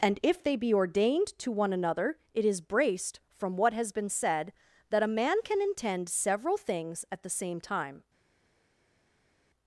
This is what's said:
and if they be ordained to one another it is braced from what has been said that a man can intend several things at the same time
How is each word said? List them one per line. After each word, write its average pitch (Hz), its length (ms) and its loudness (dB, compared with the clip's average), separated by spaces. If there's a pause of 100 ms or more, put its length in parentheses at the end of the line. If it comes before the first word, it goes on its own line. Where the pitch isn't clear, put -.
and 202 220 2
if 339 200 2
they 285 120 2
be 226 180 0
ordained 208 540 2 (120)
to 254 120 -4
one 202 200 0
another 180 460 0 (160)
it 226 100 0
is 202 160 2
braced 196 680 0
from 185 280 -6
what 226 160 4
has 220 200 -4
been 208 160 -4
said 170 440 -2 (380)
that 214 120 2
a 214 60 2
man 240 340 0
can 403 180 0
intend 208 480 -2
several 226 480 0
things 170 540 -6
at 190 120 -10
the 185 60 -12
same 175 320 -6
time 151 440 -6 (1600)